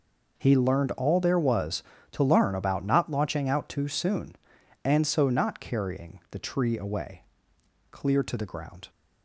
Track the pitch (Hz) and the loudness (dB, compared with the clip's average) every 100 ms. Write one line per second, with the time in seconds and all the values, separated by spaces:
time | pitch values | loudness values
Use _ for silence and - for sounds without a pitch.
0 | _ _ _ _ 135 135 123 135 135 - | _ _ _ _ 4 4 4 2 0 -2
1 | 131 180 175 180 143 110 78 - - - | 0 2 2 2 2 2 0 -6 -10 -20
2 | _ - 135 190 117 95 98 92 98 143 | _ -2 4 4 4 0 0 -2 2 2
3 | 160 143 147 151 135 143 - - 143 - | 2 -2 0 0 0 -2 -2 -6 -4 -4
4 | 180 202 73 - _ _ _ _ 135 151 | -2 -4 -6 -14 _ _ _ _ 2 2
5 | 151 - 139 127 220 - - 117 95 82 | 2 2 2 2 -2 -6 -6 -2 -2 -6
6 | 85 90 _ 101 - - 120 113 101 101 | -10 -16 _ -12 -6 -2 0 0 -2 -4
7 | 73 92 _ _ _ _ _ _ _ - | -6 -12 _ _ _ _ _ _ _ -4
8 | 139 139 - 110 101 82 82 87 - _ | 0 2 0 -4 -4 -8 -12 -16 -20 _
9 | _ _ | _ _